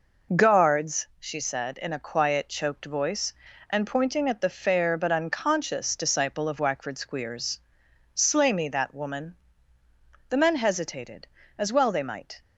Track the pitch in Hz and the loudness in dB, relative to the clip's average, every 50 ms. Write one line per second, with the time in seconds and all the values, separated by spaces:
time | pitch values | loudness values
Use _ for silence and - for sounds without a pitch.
0 | _ _ _ _ _ _ 185 165 208 220 208 190 170 151 147 151 151 160 151 - | _ _ _ _ _ _ 4 6 6 8 8 8 8 6 4 2 0 -4 -6 -8
1 | - _ _ _ - - - 151 - - - 127 120 123 139 - - 170 156 147 | -8 _ _ _ -14 -12 -10 -8 -8 -6 -4 -4 -4 -6 -6 -8 -6 -6 -6 -6
2 | - - - 165 151 147 147 143 - _ - - 156 147 139 _ - 147 147 143 | -8 -2 2 2 4 4 2 0 -2 _ -6 -4 -2 -4 -4 _ -10 -6 -4 -2
3 | 143 156 202 - - - - _ - - - - - _ 202 208 208 - - 254 | -2 -2 -2 -4 -6 -8 -8 _ -20 -20 -20 -20 -8 _ -2 -2 -2 0 0 0
4 | 262 254 - 302 285 277 233 - - 185 - - - 202 185 180 170 170 165 160 | 0 2 0 0 0 0 0 0 -2 -4 -4 -2 0 2 2 4 4 2 0 0
5 | 175 170 170 160 165 165 - - - 294 311 311 294 - 156 135 - - - - | 2 0 0 0 0 -4 -6 -2 0 0 0 0 0 -4 -6 -4 -4 -6 -4 -2
6 | 165 151 - 151 139 135 - 151 151 156 147 143 147 135 135 - - 147 135 - | -2 -2 0 0 0 -2 -2 -2 -2 -2 -2 0 0 0 0 -2 -6 -10 -8 -8
7 | - _ - 135 120 117 117 123 - - - - _ _ _ _ _ _ _ _ | -10 _ -6 -6 -6 -6 -8 -8 -8 -8 -8 -10 _ _ _ _ _ _ _ _
8 | _ _ _ - - - - 302 285 262 214 175 160 147 143 135 131 - - 139 | _ _ _ -2 0 2 2 4 4 4 2 0 -2 -2 -2 -2 -2 -2 -4 -10
9 | 147 143 139 139 151 170 180 _ _ _ _ _ _ _ _ _ _ _ _ _ | -8 -6 -6 -8 -8 -12 -16 _ _ _ _ _ _ _ _ _ _ _ _ _
10 | _ - - _ _ _ 247 269 311 339 339 269 226 214 185 180 165 - - 139 | _ -20 -20 _ _ _ 2 4 4 4 4 4 2 0 0 0 -4 -6 -8 -12
11 | 120 - 107 87 - _ _ _ - _ _ - 208 202 226 285 269 233 180 156 | -12 -14 -16 -20 -20 _ _ _ -20 _ _ -4 -4 2 2 4 4 4 2 0
12 | 139 127 110 95 - _ - - _ _ _ | -2 -2 -6 -10 -12 _ -20 -20 _ _ _